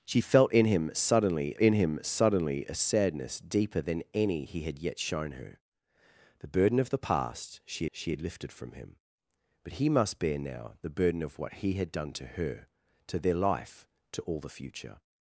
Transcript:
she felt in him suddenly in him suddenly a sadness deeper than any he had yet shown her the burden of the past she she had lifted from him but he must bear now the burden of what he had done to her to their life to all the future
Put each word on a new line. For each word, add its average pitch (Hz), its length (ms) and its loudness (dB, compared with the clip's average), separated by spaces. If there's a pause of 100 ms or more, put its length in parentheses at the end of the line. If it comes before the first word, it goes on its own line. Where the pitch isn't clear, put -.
she - 160 2
felt 131 300 6
in 113 140 8
him 85 280 2
suddenly 90 640 2
in 110 140 8
him 85 280 2
suddenly 82 640 2
a 73 80 -10
sadness 80 680 -2
deeper 101 420 0
than 82 220 -4 (100)
any 92 320 0
he 80 180 -8
had 73 160 -6
yet 82 200 -6
shown 78 320 -4
her 57 280 -16 (800)
the - 80 -14
burden 107 320 4
of 123 100 -2
the 135 80 0
past - 680 -4
she - 260 -6
she - 200 -6
had 73 100 -4
lifted 82 300 -8
from 62 220 -14
him 50 240 -16 (680)
but - 120 -12
he 147 160 0
must 127 280 2
bear 76 200 0
now 60 420 -8
the 82 100 -6
burden 82 320 2
of 76 160 -8
what - 160 -8
he 98 200 -2
had 92 160 -2
done 76 240 -6
to 67 120 -10
her 69 400 -6 (400)
to - 120 -4
their 87 160 2
life 90 520 -2 (260)
to - 100 -8
all 80 180 -4
the 71 80 -12
future 62 500 -14 (220)